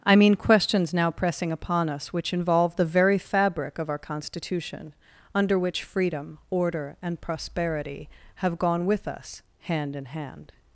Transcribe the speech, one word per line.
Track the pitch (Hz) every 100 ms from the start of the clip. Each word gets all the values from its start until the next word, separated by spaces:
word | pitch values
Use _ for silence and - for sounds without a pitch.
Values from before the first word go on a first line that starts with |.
I | -
mean | 202 208
questions | 202 - 214 - 208 170
now | 170 170
pressing | - 180 - 170
upon | 160 - 175 165
us | 143 -
which | 175 -
involve | 175 175 170 175
the | -
very | 165 175 190 196
fabric | - 196 196 165 143 -
of | 156
our | 147
Constitution, | - 151 - 170 - 180 - - 156 - _ - _
under | 202 196 190
which | 180 -
freedom, | - 196 185 151 156 151 _
order, | 185 175 160 143 -
and | 180 170
prosperity | - 160 - - 170 156 139 143 147 - -
have | - 180 165
gone | 175 170 175
with | 208 -
us | - - - _ _
hand | - 160 143
in | 143
hand. | 131 151 143 - 147 _ _